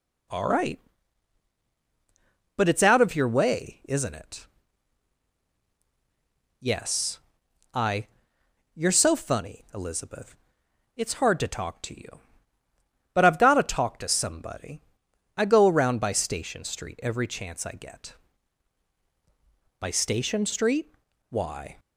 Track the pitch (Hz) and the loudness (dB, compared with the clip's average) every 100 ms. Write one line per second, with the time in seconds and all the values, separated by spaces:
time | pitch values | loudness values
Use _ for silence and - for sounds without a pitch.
0 | _ _ _ 95 101 277 359 - _ _ | _ _ _ -6 0 0 -2 -8 _ _
1 | _ _ _ _ _ _ _ _ _ _ | _ _ _ _ _ _ _ _ _ _
2 | _ _ _ _ _ - 185 160 202 247 | _ _ _ _ _ 0 2 6 6 6
3 | 226 156 127 117 220 110 - - - 139 | 4 2 2 2 2 0 -6 -18 -6 -4
4 | 117 73 - - - _ _ _ _ _ | -4 -8 -16 -20 -20 _ _ _ _ _
5 | _ _ _ _ _ _ _ _ _ _ | _ _ _ _ _ _ _ _ _ _
6 | _ _ _ _ _ _ 123 107 - - | _ _ _ _ _ _ -4 -4 -4 -4
7 | - - _ _ _ _ _ 127 110 101 | -4 -8 _ _ _ _ _ -2 0 -2
8 | - _ _ _ _ _ _ - 170 180 | -6 _ _ _ _ _ _ -2 2 4
9 | 311 330 - 117 82 - - 107 85 82 | 4 2 0 -4 -4 -16 -14 -10 -8 -8
10 | - - - _ _ _ _ _ _ - | -10 -16 -18 _ _ _ _ _ _ -10
11 | 226 - 247 175 113 - 87 - - - | -8 0 0 2 -2 -4 -8 -10 -16 -16
12 | - - _ _ _ _ _ _ _ _ | -18 -20 _ _ _ _ _ _ _ _
13 | _ - 180 165 254 285 - - 120 - | _ 4 4 6 4 6 2 -2 -2 -4
14 | - - 101 80 - - - 156 _ _ | -2 -2 -2 -8 -12 -14 -14 -18 _ _
15 | _ _ _ - 208 220 196 160 127 120 | _ _ _ -4 4 8 8 6 2 0
16 | 107 98 - 92 - 92 92 - - - | 0 -2 -2 -6 -6 -12 -12 -12 -12 -8
17 | 123 117 120 - 92 82 - - 67 - | -6 -4 -6 -6 -10 -10 -10 -10 -18 -18
18 | - - _ _ _ _ _ _ _ _ | -20 -20 _ _ _ _ _ _ _ _
19 | _ _ _ _ _ _ _ _ 92 - | _ _ _ _ _ _ _ _ -4 -2
20 | - 113 - 214 208 - 226 294 - _ | -2 -2 0 -2 -2 0 0 0 -4 _
21 | _ _ _ 113 82 73 71 - _ | _ _ _ -4 -4 -8 -14 -18 _